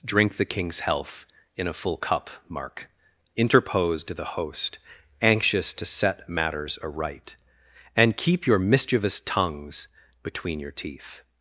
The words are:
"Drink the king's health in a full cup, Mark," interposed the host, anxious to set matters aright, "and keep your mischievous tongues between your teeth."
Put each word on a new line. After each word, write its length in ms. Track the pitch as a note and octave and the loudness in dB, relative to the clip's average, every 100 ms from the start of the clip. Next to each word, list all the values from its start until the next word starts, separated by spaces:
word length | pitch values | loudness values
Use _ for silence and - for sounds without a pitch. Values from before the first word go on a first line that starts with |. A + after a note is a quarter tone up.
"Drink 340 | - G#2 G#2 - | 0 2 2 2
the 80 | |
king's 340 | G2 - F2 - | -2 -2 -2 -2
health 460 | - D2 C#2+ - - _ _ | 0 -2 -4 -14 -20 _ _
in 120 | - F2 | -6 -6
a 60 | |
full 240 | - F#2+ | -4 -4
cup, 360 | D#2+ - E2 - - _ | -4 -2 -2 -2 -20 _
Mark," 420 | D2+ C2 - - _ _ _ _ - | -10 -10 -14 -20 _ _ _ _ -2
interposed 760 | A#2 B2+ - G2 F2 D#2+ - | 4 4 4 0 0 0 -4
the 100 | E2 | -8
host, 540 | D2+ - D#2 - - - - - _ _ | -6 -6 -6 -6 -8 -8 -20 -20 _ _
anxious 520 | A2+ A2 - G2 - | 4 4 2 0 -2
to 100 | - | -4
set 440 | E2+ - G2 - - | -4 2 2 0 -6
matters 500 | E2+ D#2+ D2+ D2+ - | -2 -2 -4 -6 -6
aright, 540 | D#2+ D2 D#2 C#2 - - _ _ _ - - | -6 -4 -6 -6 -16 -20 _ _ _ -20 -2
"and 220 | - A2+ A2 | 4 4 4
keep 300 | - F3 - | 0 2 4
your 120 | G2+ | 4
mischievous 600 | F#2+ C3 - A#2+ G2+ - | 6 4 4 0 0 -2
tongues 680 | - - F2+ D2 D2 - - _ _ _ | -2 0 0 -2 -10 -10 -10 _ _ _
between 360 | E2+ - F2 D2+ | -8 -6 -6 -6
your 120 | C#2+ | -6
teeth." 520 | - - C2+ - - _ _ | -8 -8 -10 -16 -20 _ _